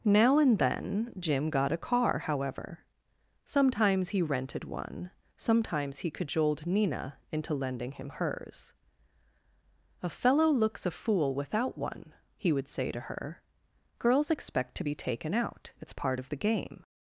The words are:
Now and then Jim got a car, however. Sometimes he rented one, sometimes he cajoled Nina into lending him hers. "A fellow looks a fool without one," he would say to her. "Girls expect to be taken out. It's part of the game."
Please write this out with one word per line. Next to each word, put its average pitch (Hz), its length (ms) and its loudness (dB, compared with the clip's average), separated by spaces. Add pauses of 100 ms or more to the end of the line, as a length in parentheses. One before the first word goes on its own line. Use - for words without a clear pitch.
Now 220 360 6
and 262 180 6
then 165 600 0
Jim 156 300 2
got 139 220 0
a 170 60 0
car, - 420 0
however. 139 600 -4 (680)
Sometimes 202 640 2
he 196 120 0
rented 139 440 -2
one, - 460 -8 (260)
sometimes 170 640 0
he 175 100 -4
cajoled 151 560 0
Nina 175 520 0 (140)
into 156 220 -2
lending 127 380 -2
him 135 180 -10
hers. - 640 -6 (1300)
"A 175 80 -2
fellow 285 380 2
looks 226 400 2
a 170 40 0
fool 156 440 0
without 208 420 -2
one," - 360 -8 (220)
he - 160 0
would 139 160 0
say 135 240 -2
to - 100 -4
her. - 420 -8 (560)
"Girls 262 320 2
expect - 440 -2
to - 80 -4
be 147 120 -2
taken 151 400 -4
out. - 380 -4 (100)
It's - 100 -12
part 131 260 -2
of 131 120 -8
the 139 100 -4
game." 208 440 -2 (200)